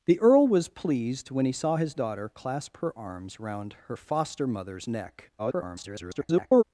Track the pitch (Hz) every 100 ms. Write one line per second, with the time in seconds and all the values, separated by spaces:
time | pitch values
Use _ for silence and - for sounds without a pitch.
0 | - 175 226 277 277 190 165 - 180 131
1 | 117 131 - 131 131 127 156 160 160 135
2 | 113 101 107 - 131 139 - - 165 120
3 | 104 90 95 - 110 104 104 - - -
4 | - 151 151 - 135 104 92 92 120 113
5 | 92 - - _ 107 - 90 87 - 101
6 | 90 92 143 170 - 254 220